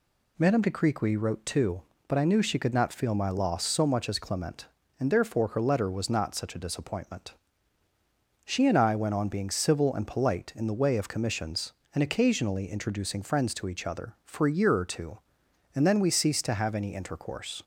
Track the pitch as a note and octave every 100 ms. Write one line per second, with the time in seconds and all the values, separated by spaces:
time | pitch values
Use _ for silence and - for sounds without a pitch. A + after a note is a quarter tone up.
0 | _ _ _ - E3 A3+ G3 - D#3+ C#3+
1 | A2 G#2+ A2 A2 - D3 A2 F2+ - _
2 | _ C3+ D3+ G#3+ G#3 C#3 B2 B2 A#2+ -
3 | B2 G#2 G2 F#2+ F#2 E2+ - - D3+ B2
4 | - G2+ - F#2+ E2+ - - _ _ _
5 | C3 G#3+ A3 A#2+ A2 A2+ A#2+ C#3 F#2+ F#2+
6 | F#2+ A2+ F2+ - - - F2+ - - F#2+
7 | - F#2 - - _ _ _ _ _ _
8 | _ _ _ _ - - C#4 F3+ A2 G#2+
9 | G#2+ G2+ G2+ G2+ G2 - - D3 C#3+ G2+
10 | G2 - B2+ F2 - - A2 G#2+ C#3 A#2
11 | - A2 A2+ - D#2+ D#2+ - _ _ C#3+
12 | C#3+ - B3+ A3 A2 F#2+ G2 G#2 G#2+ G2+
13 | F#2+ G2+ - D3 A#2+ - G2 F2+ - E2+
14 | A#2 - _ - D3 D#3 G#3+ G#2+ F2+ -
15 | E2 - _ _ _ _ _ C3 D#3+ G#3
16 | F#3 - D#3 C#3+ - G#2 A2 G#2+ G2+ F#2+
17 | - - - C#2+ - -